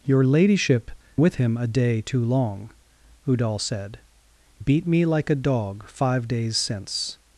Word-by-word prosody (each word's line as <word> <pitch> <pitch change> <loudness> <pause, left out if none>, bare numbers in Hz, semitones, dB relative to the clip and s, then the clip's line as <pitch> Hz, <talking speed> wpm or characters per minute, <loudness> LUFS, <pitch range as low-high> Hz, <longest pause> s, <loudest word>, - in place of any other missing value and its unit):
'Your 135 0 +4
ladyship 145 - +4 0.3
with 175 +4 +4
him 120 -2 0
a 120 0 -3
day 120 -2 +1
too 125 +2 -2
long,' 115 -4 -2 0.5
Udal 120 -5 0
said. 100 +1 -5 0.6
'Beat 145 +10 +1
me 170 0 +3
like 160 -2 0
a 155 - +4
dog 110 -7 -3
five 130 -3 -1
days 115 -2 -2
since. 100 -4 -3
125 Hz, 145 wpm, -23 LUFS, 110-140 Hz, 0.6 s, Your